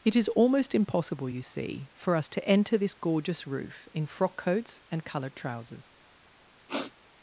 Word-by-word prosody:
It 220 0 +4
is 235 -3 +6
almost 255 +4 +5
impossible, 165 -9 +1
you 125 0 -5
see, 135 +1 -7
for 180 -2 +1
us 155 -3 +1
to - - -3
enter 205 +3 +6
this 200 -3 +1
gorgeous 160 -1 -1
roof 135 -1 -7
in 155 -1 -1
frock 185 +4 -1
coats 205 +7 -1
and 160 -1 -4
colored 135 -3 -6
trousers." 120 -4 -9
175 Hz, 160 wpm, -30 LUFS, 145-210 Hz, -, is